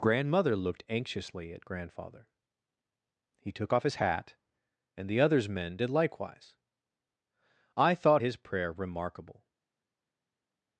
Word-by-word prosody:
Grandmother 140 - +3
looked 90 -2 -4
anxiously 100 -7 -6
at - - -16
grandfather. 90 -2 -12 1.1
He 100 - -9
took 105 +1 -7
off 125 0 +4
his 145 -3 0
hat, - - -1 0.6
and 95 +1 -9
the 115 - +1
others 145 -7 +5
men 90 -2 -6
did 120 +1 -1
likewise. 160 +1 -2 1.2
I 170 +2 +5
thought 150 -3 +6
his 125 -2 -1
prayer 90 -6 -4
remarkable. 90 -1 -9
105 Hz, 115 wpm, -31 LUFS, 90-140 Hz, 1.2 s, thought